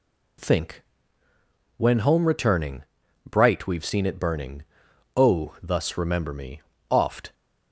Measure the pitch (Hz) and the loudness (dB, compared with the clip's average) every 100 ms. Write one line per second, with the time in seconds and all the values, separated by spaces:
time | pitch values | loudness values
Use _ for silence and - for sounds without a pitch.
0 | _ _ _ _ - 95 85 - _ _ | _ _ _ _ 0 0 0 -16 _ _
1 | _ _ _ _ _ _ _ _ 117 120 | _ _ _ _ _ _ _ _ 2 4
2 | 113 170 165 156 120 90 73 65 - _ | 4 2 2 2 2 2 0 -8 -16 _
3 | _ _ - 104 120 95 - 87 - 104 | _ _ -2 4 4 2 -4 -6 -4 -2
4 | 95 90 87 80 65 71 - _ _ _ | -2 -2 -4 -4 -6 -12 -18 _ _ _
5 | _ - 131 87 76 - 87 87 - - | _ 2 4 4 -4 -12 -4 -4 -4 -4
6 | 85 87 76 71 65 71 _ _ _ 127 | -2 -2 -4 -8 -12 -14 _ _ _ 0
7 | 78 - - _ _ _ _ | 0 -6 -20 _ _ _ _